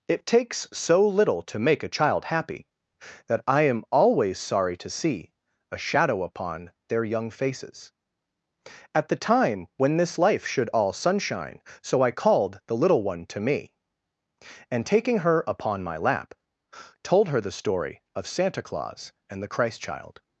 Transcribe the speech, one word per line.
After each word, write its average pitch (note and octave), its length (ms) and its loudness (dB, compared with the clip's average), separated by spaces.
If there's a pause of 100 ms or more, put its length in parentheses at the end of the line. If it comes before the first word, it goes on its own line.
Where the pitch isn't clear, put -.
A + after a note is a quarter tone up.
It - 180 -2
takes - 480 2
so F#3+ 340 4
little F#3+ 360 2
to - 160 -8
make C3+ 240 2
a F#2+ 120 -8
child A2+ 300 2
happy, D#3+ 400 -4 (640)
that A2+ 180 0
I C#3 220 4
am A#2 240 0
always C#3 480 4
sorry F#2 380 0
to - 120 -12
see A2+ 420 -4 (400)
a - 60 -8
shadow C3+ 460 0
upon E2+ 480 -8 (160)
their A#2 160 0
young A2+ 260 -2
faces - 640 -8 (1040)
at D#3 140 2
the D#3+ 60 2
time D3 520 0 (100)
when C#3+ 200 2
this E3+ 200 0
life E3+ 300 2
should B2 220 -2
all G#2 220 2
sunshine, G#2+ 680 -2 (220)
so C3+ 180 2
I B2 80 4
called A2+ 560 0
the A#2 100 -4
little C#3 280 4
one F2 240 -6
to - 120 -8
me, A2+ 340 -4 (1000)
and A#2 160 -4
taking A3+ 320 2
her D#3+ 260 2
upon G2+ 380 -4
my E2 140 -6
lap, G2 360 -2 (720)
told G3 240 4
her C#3 140 0
the G2 100 -6
story F2 500 -4 (140)
of G2 100 -6
Santa F3 380 -2
Claus - 500 -10 (160)
and G2 140 -8
the G2+ 100 -12
Christ A#2 280 -2
child. - 380 -12 (200)